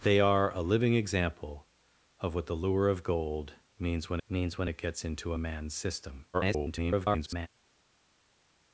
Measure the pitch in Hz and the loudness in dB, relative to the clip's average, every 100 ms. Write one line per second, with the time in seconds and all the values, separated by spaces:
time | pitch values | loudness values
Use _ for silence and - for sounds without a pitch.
0 | 107 101 101 98 98 92 85 113 120 117 | 6 6 6 4 2 0 2 2 4 2
1 | 98 98 85 - 76 73 - _ _ _ | 2 0 0 -2 -10 -12 -16 _ _ _
2 | _ _ 92 85 80 82 95 95 101 92 | _ _ -4 -2 -2 -2 0 2 2 2
3 | 85 85 78 76 73 - _ _ 87 85 | 0 0 0 -4 -6 -14 _ _ -2 -2
4 | - 87 _ 92 90 85 87 82 85 - | -2 -6 _ -2 -2 -2 -4 -2 -6 -4
5 | 82 78 85 82 80 78 78 - 98 - | -6 -4 -4 -4 -4 -6 -8 -6 -6 -6
6 | - 67 - 90 92 78 76 85 85 98 | -10 -14 -2 0 2 0 -2 -2 0 2
7 | 98 98 73 87 82 _ _ _ _ _ | 2 0 0 -8 -8 _ _ _ _ _
8 | _ _ _ _ _ _ _ | _ _ _ _ _ _ _